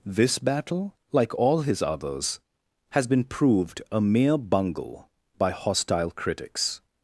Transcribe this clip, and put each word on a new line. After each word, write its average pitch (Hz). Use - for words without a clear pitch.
This 104
battle, 151
like 123
all 147
his 135
others, 71
has 135
been 127
proved 104
a 107
mere 120
bungle 90
by 92
hostile 85
critics. -